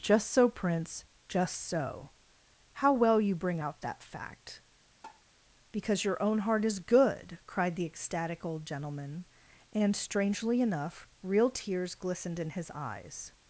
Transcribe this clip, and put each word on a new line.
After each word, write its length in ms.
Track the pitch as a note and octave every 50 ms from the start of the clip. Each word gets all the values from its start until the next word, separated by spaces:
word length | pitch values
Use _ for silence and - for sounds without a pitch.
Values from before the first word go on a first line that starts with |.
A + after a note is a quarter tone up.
"Just 300 | - - G#3 A3 - -
so, 180 | - C4 B3 A#3+
prince, 560 | - - - F3 E3+ E3 E3 - - - - _ _ _ _ -
just 400 | - F3+ F#3 F3 - - - -
so. 400 | F3+ D#3+ C#3 - - - - C#3+ _ _ _ _ _ _ _ _ _ _ _ _ _
How 180 | - C4+ C#4
well 300 | C#4 A#3+ A#3 A3+ A3+ G#3+
you 140 | G#3+ G3+ F#3+
bring 260 | D#3+ F3+ F3+ F3 E3
out 220 | D3+ D3 - _
that 200 | - A#2+ - -
fact! 600 | - - - G2 - - - _ _ - - - _ _ _ _ _ _ _ _ - - - _ _ _ _ _ _ _ _ _ _ _
Because 320 | - G#3 - - G#3 F#3 -
your 180 | G3+ F#3 -
own 180 | G3 G#3 A3 A3
heart 260 | G3 A3 A3+ G#3+ G#3+
is 140 | A3 G#3 G3
good!" 580 | E3+ - A#3 B3+ C4+ G#3+ - - - - E3+ - _
cried 300 | - - G3+ F3+ F3+ E3+
the 100 | F#3+ F3
ecstatic 580 | D#3+ - - - - - E3+ E3 E3 E3+ - -
old 220 | E3+ D#3+ D#3 D#3
gentleman, 600 | - D#3 C#3 D3 D3 D3 C#3+ C#3+ C#3 D3 F3 F3+ _ _ - _ - - - - _
and, 240 | - G#3+ G#3 G3+ G#3
strangely 640 | - - - - G3+ G3 G3+ G3+ - A3+ A3+ A#3+ A#3+
enough, 480 | B3 A3+ F#3 D3+ C#3+ E3+ - - - - _ _
real 300 | - F#3 G3 G#3 A#3 B3
tears 420 | A#3+ - - G#3 F#3 F3+ F3+ F3 -
glistened 460 | _ - F#3 F3+ - - F3+ E3+ F3
in 100 | E3 D#3+
his 220 | - F#3 D#3+ - -
eyes. 600 | D3 D3 A#2+ G2+ - - D3+ - - - - - _ _